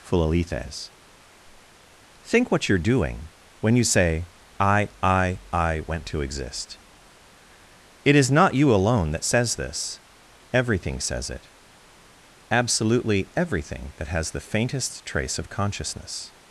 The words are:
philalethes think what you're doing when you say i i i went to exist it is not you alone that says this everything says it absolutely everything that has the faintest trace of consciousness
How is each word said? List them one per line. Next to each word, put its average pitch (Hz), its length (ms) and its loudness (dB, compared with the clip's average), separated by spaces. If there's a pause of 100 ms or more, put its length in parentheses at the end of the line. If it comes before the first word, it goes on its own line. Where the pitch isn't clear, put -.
philalethes 82 840 -2 (1300)
think 240 280 2
what - 180 0
you're 101 80 4
doing 78 520 0 (300)
when 110 160 4
you 123 80 4
say 87 440 2 (320)
i 101 300 2 (140)
i 95 360 2 (140)
i 82 320 0
went 80 220 -6
to 80 140 -6
exist 69 580 -10 (1200)
it 143 120 6
is 135 160 6
not 156 240 4
you 135 180 4
alone 95 380 2
that 80 120 -4
says 120 300 0
this - 460 -8 (520)
everything 101 480 0
says 62 300 -6
it 62 200 -12 (1000)
absolutely 113 840 2
everything 80 640 -4
that 80 100 -8
has 80 240 -4
the 71 80 -8
faintest - 680 -4
trace - 320 -4
of - 120 -8
consciousness - 840 -8 (180)